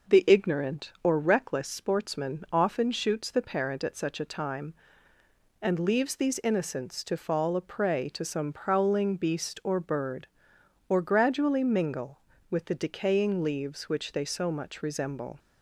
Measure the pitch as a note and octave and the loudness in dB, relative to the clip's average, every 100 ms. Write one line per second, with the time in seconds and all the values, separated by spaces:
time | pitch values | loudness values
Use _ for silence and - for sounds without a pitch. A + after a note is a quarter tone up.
0 | - G3 - G3 G3 C#3+ C3+ C#3+ - - | 8 6 8 6 6 -2 -2 -6 -12 -2
1 | F3 D#3+ D3+ A3 - C#3+ - - - G3 | 0 2 4 2 2 -4 -4 -8 0 -2
2 | - - C3+ D3+ - E3 F#3+ - A#3 A#3 | -2 -6 -6 -6 -2 2 2 2 -2 0
3 | A3 A3 - B3 A#3+ D#3 C3 C3+ - - | -2 -2 -2 -4 -2 -4 -4 -2 -6 -4
4 | D3 - D3+ - D3 C3+ D3 - _ _ | -6 -6 -8 -6 -6 -6 -8 -14 _ _
5 | _ _ _ _ _ _ G#3+ F3 F3 A#3 | _ _ _ _ _ _ -2 0 2 2
6 | C#4 - C4+ B3 A3+ G#3+ E3 C#3 B2+ - | 0 -2 -2 0 0 0 -2 -8 -8 -12
7 | - E3+ - D#3 D#3+ F3+ - - G3+ D3 | -6 -6 -2 0 0 -2 -6 -2 0 0
8 | C#3+ - E3 E3+ D3 D3 - F#3+ G3 G3+ | -4 -6 -6 -4 -6 -6 0 2 4 2
9 | G3+ F#3 E3 E3 - - - F#3 E3+ D3+ | 0 0 -2 -2 -6 -6 -2 -2 0 -2
10 | C3+ C3 - _ _ _ _ _ _ F#3 | -2 -8 -12 _ _ _ _ _ _ 0
11 | E3+ G#3 B3 C4+ D4 C4+ C4 G#3 D#3 C3+ | 4 4 4 4 2 2 2 2 2 -2
12 | B2 C#3 _ _ _ E3+ - F3+ E3 - | -8 -12 _ _ _ -4 -2 -4 -4 -2
13 | G3 G3 G#3 F#3+ D#3 C#3+ C#3 C#3+ - D3+ | 2 2 2 2 0 0 -4 -8 -4 -4
14 | - D3 C#3+ - F3 D3+ - - D3+ D3 | -2 -4 -4 -4 -2 -2 -6 -6 -6 -4
15 | C#3 C3+ B2 - _ _ | -4 -6 -10 -12 _ _